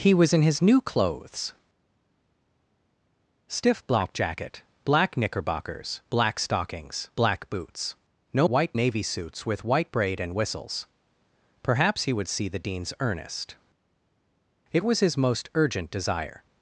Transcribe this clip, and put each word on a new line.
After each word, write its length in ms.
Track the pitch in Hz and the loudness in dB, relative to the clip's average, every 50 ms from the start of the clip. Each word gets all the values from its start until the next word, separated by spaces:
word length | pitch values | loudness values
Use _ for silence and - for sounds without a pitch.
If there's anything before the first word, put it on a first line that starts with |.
He 140 | - 196 196 | 8 8 8
was 180 | 170 170 151 - | 8 8 6 6
in 80 | 160 | 6
his 220 | 151 160 147 - 165 | 6 4 4 4 6
new 180 | 196 254 269 | 6 6 6
clothes: 720 | - - - 123 98 90 76 65 - - - - - - - _ _ _ _ _ _ _ _ _ _ _ _ _ _ _ _ _ _ _ _ _ _ _ _ _ _ _ _ _ _ _ _ _ _ _ _ _ _ | 4 2 0 2 2 2 0 -4 -12 -14 -12 -10 -10 -10 -12 _ _ _ _ _ _ _ _ _ _ _ _ _ _ _ _ _ _ _ _ _ _ _ _ _ _ _ _ _ _ _ _ _ _ _ _ _ _
stiff 380 | _ - - - 240 226 - _ | _ -10 2 2 2 2 2 _
black 280 | - 127 107 95 - _ | 0 2 2 2 0 _
jacket, 500 | - 107 85 82 - - - - - _ _ _ _ _ | -2 -2 -2 -2 -6 -10 -12 -12 -20 _ _ _ _ _
black 320 | 139 143 156 185 185 - | 2 2 2 2 2 0
knickerbockers, 840 | 127 113 98 - 101 82 - 80 78 - - 82 - 78 - - - _ _ | -2 -2 0 -2 -2 -2 -2 -4 -4 -6 -8 -10 -10 -10 -12 -12 -12 _ _
black 300 | 113 117 117 104 - - | 0 2 2 2 0 -4
stockings, 720 | - - 110 92 85 - - 82 76 - - - - - _ | -4 -2 -2 -4 -2 -6 -8 -12 -12 -12 -12 -12 -12 -8 _
black 320 | - 117 107 95 - - _ | 0 0 0 0 -2 -6 _
boots. 440 | 107 95 82 - _ - - - - _ _ _ _ _ _ _ - | -8 -8 -8 -10 _ -10 -10 -10 -10 _ _ _ _ _ _ _ 0
No 140 | 127 151 120 | 0 2 2
white 260 | 113 139 165 - | 2 0 0 0
navy 300 | - 117 120 127 110 110 | -2 0 0 0 0 -2
suits 440 | 98 - - - 85 78 - - - | -6 -4 -6 -6 -8 -8 -12 -8 -4
with 200 | 113 104 - - | -4 -4 -4 -2
white 260 | 110 127 139 127 _ | -2 -2 -2 -2 _
braid 260 | - - 95 95 95 90 | -2 -2 -2 -2 -2 -4
and 160 | 90 85 87 | -6 -4 -2
whistles! 520 | 104 110 - - 85 - - - - - _ _ _ _ _ _ _ _ _ _ _ _ _ _ _ | -2 -2 -4 -4 -10 -10 -8 -10 -10 -10 _ _ _ _ _ _ _ _ _ _ _ _ _ _ _
Perhaps 420 | - - 120 127 160 196 208 - - | -2 0 2 2 2 0 0 -2 -2
he 100 | 143 127 | -2 -2
would 160 | 104 95 - | -2 -2 -4
see 180 | - - 107 95 | -4 -4 -4 -4
the 100 | 87 92 | -6 -6
Dean's 360 | 82 104 95 92 90 - - _ | -6 -6 -6 -6 -8 -8 -6 _
Ernest. 560 | 131 117 95 78 - - - - - - - _ _ _ _ _ _ _ _ _ _ _ _ _ _ _ _ _ _ _ _ _ _ _ | -2 -2 -2 -4 -8 -12 -12 -12 -12 -14 -16 _ _ _ _ _ _ _ _ _ _ _ _ _ _ _ _ _ _ _ _ _ _ _
It 100 | - 165 | -2 0
was 180 | 190 233 233 - | 2 2 2 2
his 180 | 202 175 - 139 | 2 2 2 2
most 320 | 131 127 120 - - - _ | 2 2 2 0 -4 -4 _
urgent 360 | 160 156 131 - 98 85 - | 2 2 2 0 -4 -6 -4
desire! 520 | - 101 90 107 90 82 78 - - - _ _ _ _ | -6 -4 -2 -2 -2 -2 -4 -8 -10 -18 _ _ _ _